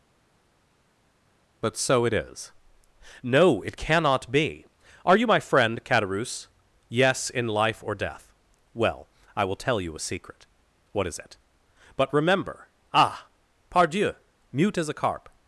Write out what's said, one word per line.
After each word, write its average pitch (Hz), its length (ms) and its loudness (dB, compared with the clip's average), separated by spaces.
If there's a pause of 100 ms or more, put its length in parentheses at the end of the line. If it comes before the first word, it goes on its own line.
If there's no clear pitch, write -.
(1600)
"But 113 140 -4
so 123 300 0
it 117 80 0
is." 67 400 -6 (680)
"No, 127 420 4
it 98 120 -10
cannot 151 560 0
be!" 113 340 -2 (400)
"Are 185 120 6
you 233 100 2
my 185 140 4
friend, 117 420 0
Caderousse?" 107 640 -2 (400)
"Yes, 127 420 0
in 120 200 -4
life 107 340 0
or 107 120 -6
death." 90 380 -10 (400)
"Well, 90 360 -2 (260)
I 104 100 0
will 95 120 -4
tell 117 240 -2
you 82 140 -6
a - 100 -10
secret." - 420 -12 (460)
"What 98 140 -2
is 82 120 -10
it?" - 180 -20 (600)
"But 135 160 0
remember," 156 560 0 (240)
"Ah! 139 360 2 (400)
pardieu! 175 460 2 (380)
mute 175 240 0
as 160 120 -2
a - 40 -6
carp." 95 360 -4 (180)